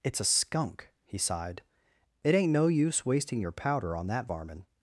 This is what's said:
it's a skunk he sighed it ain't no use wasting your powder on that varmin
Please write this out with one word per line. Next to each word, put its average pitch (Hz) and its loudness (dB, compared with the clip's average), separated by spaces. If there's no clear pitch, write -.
it's - -2
a 202 -4
skunk - 0
he 101 -8
sighed 90 -4
it 151 6
ain't 185 4
no 151 4
use 160 2
wasting 131 0
your 90 -2
powder 110 -2
on 85 -4
that 123 -2
varmin 80 -8